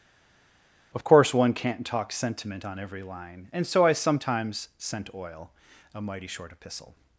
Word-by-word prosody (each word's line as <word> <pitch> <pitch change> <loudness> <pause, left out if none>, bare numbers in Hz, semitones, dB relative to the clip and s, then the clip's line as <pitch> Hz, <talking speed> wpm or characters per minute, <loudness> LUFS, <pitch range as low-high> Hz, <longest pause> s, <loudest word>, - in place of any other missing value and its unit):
Of - - -8
course 150 -1 +8
one 125 -1 +4
can't 120 +1 -5
talk 115 -4 -5
sentiment 105 -5 -6
on 95 -1 -10
every 100 -1 -11
line, 90 0 -15
and 175 -1 -3
so 180 -1 +5
I 165 - +6
sometimes 125 -9 -2
sent 105 -3 -7
oil 85 -3 -14 0.4
a 105 - -11
mighty 95 -3 -9
short 90 -2 -11
epistle." 90 - -13
105 Hz, 160 wpm, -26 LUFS, 95-125 Hz, 0.4 s, course